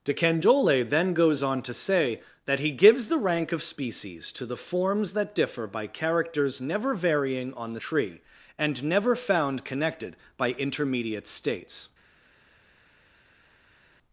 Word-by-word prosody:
De 145 Hz, -, -2 dB
Candolle 165 Hz, -, +4 dB
then 160 Hz, +9 st, +1 dB
goes 160 Hz, -4 st, +3 dB
on 135 Hz, -1 st, -1 dB
to 120 Hz, -1 st, -5 dB
say 175 Hz, -, +3 dB, 0.3 s
that 140 Hz, 0 st, +1 dB
he 150 Hz, +2 st, 0 dB
gives 215 Hz, -, +7 dB
the 325 Hz, -, +1 dB
rank 170 Hz, -, -1 dB
of 165 Hz, -2 st, -2 dB
species 115 Hz, -, -1 dB
to 125 Hz, -, -8 dB
the 125 Hz, +1 st, -7 dB
forms 190 Hz, +2 st, -1 dB
that 210 Hz, 0 st, -3 dB
differ 115 Hz, -3 st, -1 dB
by 105 Hz, +1 st, -7 dB
characters 160 Hz, 0 st, -1 dB
never 210 Hz, -, -2 dB
varying 140 Hz, -, -1 dB
on 115 Hz, -2 st, -9 dB
the 115 Hz, -, -9 dB
tree, -, -, -3 dB, 0.3 s
and 150 Hz, -4 st, -1 dB
never 200 Hz, +10 st, +2 dB
found 170 Hz, -, -1 dB
connected 150 Hz, +4 st, -5 dB, 0.2 s
by 125 Hz, -1 st, 0 dB
intermediate 130 Hz, -7 st, -3 dB
states. -, -, 0 dB
150 Hz, 140 wpm, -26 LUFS, 130-180 Hz, 0.3 s, gives